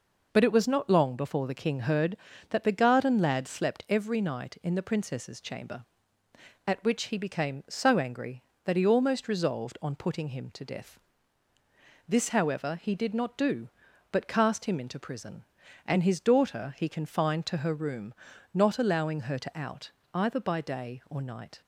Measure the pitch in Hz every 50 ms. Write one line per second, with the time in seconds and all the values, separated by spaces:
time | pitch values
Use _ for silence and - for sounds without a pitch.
0 | _ _ _ _ _ _ _ 214 226 240 202 226 208 247 262 285 - - 190 170
1 | 147 131 123 120 143 - - 147 135 127 135 - - 165 139 131 113 139 156 151
2 | 156 170 196 _ - - - - - _ - 220 - 214 202 - 233 240 247 262
3 | 269 269 254 220 175 147 135 131 131 - - - 175 139 - - - - 202 214
4 | 202 214 233 226 208 165 135 123 127 - - - - 175 175 190 185 - 220 214
5 | 190 - - 120 - - 123 - - - 127 120 120 120 - 135 117 _ _ _
6 | _ _ _ _ _ _ _ - - - _ _ _ - 190 - - 226 233 -
7 | - - 226 196 196 196 - - 151 143 135 135 - - - - - 269 254 180
8 | 131 127 123 123 120 120 127 127 _ _ _ _ _ - 180 180 185 202 226 254
9 | 254 269 262 247 - - 214 180 165 143 123 113 113 120 - - - 147 139 _
10 | - 180 160 - 156 143 123 135 127 123 - - 135 - 131 - 131 - - _
11 | _ _ _ _ _ _ _ _ _ _ _ _ _ _ _ _ _ - - _
12 | _ - 190 240 - - - 220 170 151 135 131 - 139 165 175 - 214 202 175
13 | 226 220 202 226 240 240 - - 277 285 147 117 117 120 _ _ _ _ _ _
14 | _ _ - 190 - - - 226 220 220 214 - - - 185 139 123 127 - 139
15 | - - 135 113 - 107 - - - _ _ _ _ - - - _ - 175 185
16 | 170 196 185 160 _ 233 240 269 277 - - 117 113 135 - - 170 156 - 160
17 | 156 - - - 160 156 151 165 165 - - 156 139 170 156 147 156 147 131 117
18 | 101 110 - _ - - - - - _ - 180 202 214 202 - 254 208 170 160
19 | 156 156 156 151 113 127 143 127 - - - 160 143 123 127 139 - - _ _
20 | _ _ - 180 196 233 - 262 208 190 170 165 151 - 135 127 123 120 123 123
21 | _ _ 151 139 135 127 117 113 104 98 - - _